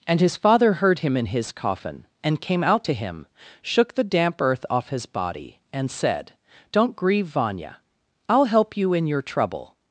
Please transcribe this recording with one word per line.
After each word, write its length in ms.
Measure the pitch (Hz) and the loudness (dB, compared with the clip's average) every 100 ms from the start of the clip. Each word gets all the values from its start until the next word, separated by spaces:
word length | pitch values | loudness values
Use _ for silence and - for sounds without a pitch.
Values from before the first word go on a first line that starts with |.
| - | 0
And 120 | 170 | 2
his 160 | 180 | 2
father 380 | - 208 226 233 | 4 4 6 4
heard 260 | 170 190 180 | 4 2 2
him 160 | 151 | 0
in 120 | 131 110 | 0 0
his 240 | 120 113 | -4 -4
coffin, 540 | - 110 95 - 69 - _ | -6 -4 -4 -8 -12 -20 _
and 180 | 151 151 | -4 -2
came 220 | - 180 | -2 -2
out 220 | 156 220 | 2 0
to 80 | - | 0
him, 340 | 120 104 82 71 _ - - | -4 -6 -10 -16 _ -20 -16
shook 320 | - - 240 | -2 0 2
the 100 | - | 0
damp 360 | 208 180 170 170 | 0 2 0 0
earth 240 | 131 127 - | 0 0 -2
off 200 | 123 - | -2 -2
his 160 | 131 - | -8 -6
body, 520 | 104 90 78 65 _ _ | -6 -6 -6 -14 _ _
and 180 | 135 131 | -6 -6
said: 420 | - 139 78 - _ _ - _ | -2 -2 -2 -6 _ _ -20 _
"Don't 260 | 208 240 - | 0 0 0
grieve, 300 | 185 202 180 | 0 0 0
Vanya. 520 | 143 113 95 76 - _ _ _ _ - | -2 -2 -4 -12 -18 _ _ _ _ 0
I'll 160 | 240 | 2
help 320 | 262 220 214 202 | 4 4 2 -2
you 160 | 190 | 0
in 140 | 175 160 | 0 0
your 160 | 143 | -2
trouble." 540 | - 147 104 80 - _ _ | -2 -2 -2 -4 -12 _ _